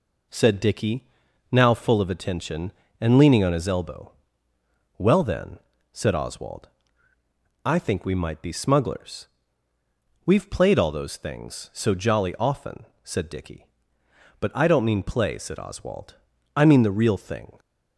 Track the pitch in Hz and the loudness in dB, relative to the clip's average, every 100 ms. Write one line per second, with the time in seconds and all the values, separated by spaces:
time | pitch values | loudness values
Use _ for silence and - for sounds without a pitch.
0 | _ _ _ - 120 98 107 - 107 120 | _ _ _ 2 2 2 -2 -2 -4 -6
1 | _ _ _ _ _ 123 123 113 - 110 | _ _ _ _ _ 4 4 2 0 0
2 | 92 92 - 87 - 78 90 _ _ _ | 0 -4 -6 -8 -6 -8 -8 _ _ _
3 | 117 127 147 120 92 85 92 90 85 - | 4 6 8 6 2 -2 -2 -4 -6 -14
4 | - _ _ _ _ _ _ _ _ _ | -20 _ _ _ _ _ _ _ _ _
5 | 95 175 123 65 50 78 _ _ _ - | 2 2 0 -6 -8 -18 _ _ _ -4
6 | 117 85 62 - 52 50 _ _ _ _ | -2 -2 -6 -10 -14 -16 _ _ _ _
7 | _ _ _ _ _ _ 127 170 - 95 | _ _ _ _ _ _ -4 -2 -2 -4
8 | 95 92 82 78 87 - - 143 107 - | -2 -2 -4 -6 -10 -6 0 0 0 -8
9 | - - - _ _ _ _ _ _ _ | -14 -20 -20 _ _ _ _ _ _ _
10 | _ _ - 202 - - 185 160 80 73 | _ _ 0 0 0 0 2 4 0 -4
11 | 69 - 80 60 58 - - - 113 92 | -8 -10 -12 -12 -14 -16 -18 -6 -2 0
12 | 107 107 92 - 123 143 - - - _ | 0 0 -2 -2 -4 -4 -10 -16 -20 _
13 | - - 82 69 - - _ _ _ _ | -8 -8 -8 -12 -16 -20 _ _ _ _
14 | _ _ _ _ 107 123 165 151 113 104 | _ _ _ _ -8 -2 2 2 2 -2
15 | - 120 95 57 - - 50 - 60 50 | -2 -4 -4 -6 -12 -12 -14 -14 -14 -14
16 | - _ _ _ _ - 151 135 110 98 | -16 _ _ _ _ 4 6 6 4 2
17 | 113 98 - 58 - _ _ _ _ | 2 0 -6 -14 -14 _ _ _ _